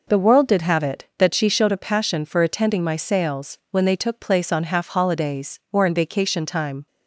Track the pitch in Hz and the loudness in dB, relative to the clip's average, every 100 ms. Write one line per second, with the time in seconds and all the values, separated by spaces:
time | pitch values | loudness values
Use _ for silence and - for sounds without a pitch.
0 | _ 208 196 262 269 185 165 160 147 135 | _ 2 6 4 4 0 2 0 0 -6
1 | - _ 180 - 214 - 214 190 - 208 | -14 _ 2 2 0 2 0 0 -2 -4
2 | 220 160 151 175 165 - 220 190 170 160 | -2 -4 -2 0 0 0 0 0 -2 -4
3 | - 196 165 139 143 - _ 190 190 190 | -2 -2 0 -4 -10 -18 _ 0 2 0
4 | 233 233 - 185 175 160 165 175 - 185 | -2 -6 0 0 2 -2 0 -4 -2 -2
5 | 180 165 151 139 139 - _ 196 190 170 | 0 0 -2 -4 -10 -16 _ 0 2 2
6 | 165 - 196 170 156 170 147 135 147 _ | 0 -2 -2 -2 -4 -4 -4 -6 -12 _